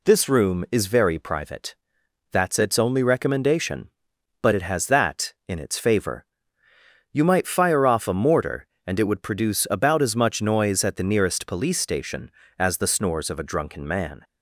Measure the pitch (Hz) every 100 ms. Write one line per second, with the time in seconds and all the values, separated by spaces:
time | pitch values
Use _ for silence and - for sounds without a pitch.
0 | - 214 - 131 98 90 - 120 95 120
1 | 95 80 - 76 76 - - - _ _
2 | _ _ _ 95 92 - 107 - 117 131
3 | 123 127 139 135 135 160 - 65 - _
4 | _ _ _ _ 117 101 87 90 - 139
5 | 92 - - _ - 85 71 - 120 104
6 | - 60 _ _ _ _ _ _ _ _
7 | _ 139 165 185 - - 180 147 135 117
8 | - 92 131 160 76 60 _ _ - 95
9 | 101 104 - 101 110 101 - 98 139 156
10 | 131 113 117 - 107 110 104 98 101 -
11 | 95 104 92 - - 90 147 175 - 76
12 | - 69 - _ _ - 92 87 98 -
13 | 101 80 - 78 76 85 76 - 73 95
14 | 78 65 _ _